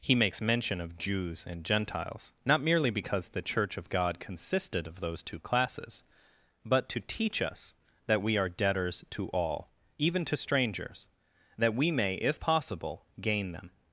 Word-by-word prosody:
He 130 Hz, -, +5 dB
makes 100 Hz, -8 st, +4 dB
mention 115 Hz, -4 st, +2 dB
of 85 Hz, 0 st, -9 dB
Jews 90 Hz, -2 st, -1 dB
and 85 Hz, -2 st, -8 dB
Gentiles, 105 Hz, +4 st, -1 dB
not 150 Hz, +3 st, +5 dB
merely 160 Hz, -2 st, +4 dB
because 105 Hz, -5 st, -2 dB
the -, -, -5 dB
Church -, -, 0 dB
of -, -, -9 dB
God 90 Hz, -1 st, +1 dB
consisted 95 Hz, -, 0 dB
of 85 Hz, +3 st, -14 dB
those 85 Hz, -3 st, -4 dB
two -, -, -8 dB
classes, 125 Hz, +1 st, +1 dB, 0.6 s
but 130 Hz, 0 st, +3 dB
to -, -, -2 dB
teach 220 Hz, -2 st, -1 dB
us -, -, -3 dB, 0.3 s
that 110 Hz, -2 st, +4 dB
we 110 Hz, +2 st, +2 dB
are 95 Hz, -3 st, +2 dB
debtors 95 Hz, -1 st, 0 dB
to -, -, -4 dB
all, -, -, -2 dB, 0.3 s
even 170 Hz, +3 st, +2 dB
to 150 Hz, -, 0 dB
strangers, 130 Hz, -8 st, 0 dB, 0.5 s
that 115 Hz, -1 st, +4 dB
we 145 Hz, +8 st, +3 dB
may, 100 Hz, -10 st, +2 dB
if 150 Hz, -, 0 dB
possible, 155 Hz, -, -1 dB
gain 105 Hz, -4 st, 0 dB
them. 90 Hz, +1 st, -12 dB
105 Hz, 170 wpm, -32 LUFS, 90-130 Hz, 0.6 s, He